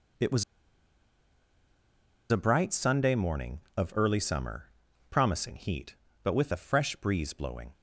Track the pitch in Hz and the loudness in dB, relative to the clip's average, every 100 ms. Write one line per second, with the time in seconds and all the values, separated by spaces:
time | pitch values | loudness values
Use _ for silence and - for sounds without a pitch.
0 | _ _ 117 127 - _ _ _ _ _ | _ _ -2 0 -4 _ _ _ _ _
1 | _ _ _ _ _ _ _ _ _ _ | _ _ _ _ _ _ _ _ _ _
2 | _ _ _ 110 110 131 - - 127 135 | _ _ _ 2 4 2 2 0 2 2
3 | 131 127 90 76 62 69 _ - 92 107 | 2 2 0 -2 -4 -10 _ -4 -2 2
4 | 107 104 - 73 60 55 - _ _ _ | 2 2 0 -2 -4 -8 -14 _ _ _
5 | _ 151 127 85 - - - 78 - - | _ 2 2 0 -6 -8 -4 -4 -6 -20
6 | _ _ 98 98 143 90 - 139 139 - | _ _ -2 0 0 -4 0 0 0 -4
7 | 101 95 73 - 69 60 60 - | -2 0 -2 -6 -8 -8 -14 -16